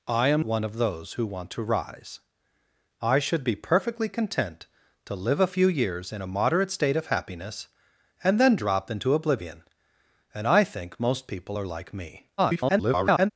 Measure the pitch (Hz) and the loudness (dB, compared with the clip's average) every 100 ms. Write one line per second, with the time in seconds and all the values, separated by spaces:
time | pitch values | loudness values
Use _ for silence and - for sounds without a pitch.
0 | - 117 131 151 113 113 107 110 113 82 | 0 2 4 2 2 0 -2 0 0 -2
1 | 82 - 110 92 85 - 110 104 76 - | -8 -4 -4 -4 -8 -8 0 -2 -2 -14
2 | - - _ _ _ _ _ _ _ _ | -16 -20 _ _ _ _ _ _ _ _
3 | 117 135 143 160 123 104 - 180 233 - | 2 2 2 0 0 -2 2 2 2 -4
4 | 220 - 220 - 95 82 - _ _ _ | -4 -2 -2 -2 -2 -6 -20 _ _ _
5 | - 95 101 151 185 185 185 160 107 90 | -8 -4 -2 2 0 4 2 2 -2 -2
6 | 90 104 92 95 117 170 190 - 139 147 | -8 -8 -4 0 2 2 -2 0 0 0
7 | - 98 - 87 98 - - _ _ _ | -2 -4 -4 -10 -10 -12 -16 _ _ _
8 | _ _ 180 208 262 214 104 95 - 107 | _ _ 0 4 4 4 2 0 0 -2
9 | 127 151 156 120 87 78 _ _ _ _ | 2 2 2 -2 -4 -12 _ _ _ _
10 | _ _ _ 107 110 180 190 101 87 - | _ _ _ -4 4 4 4 -4 -8 -2
11 | 117 127 - 92 - 104 98 82 85 101 | -2 -2 -6 -10 -6 -6 -4 -8 -8 -10
12 | 82 - _ - 190 175 127 202 123 175 | -10 -14 _ -2 0 2 0 2 2 2
13 | 190 175 202 | 2 4 2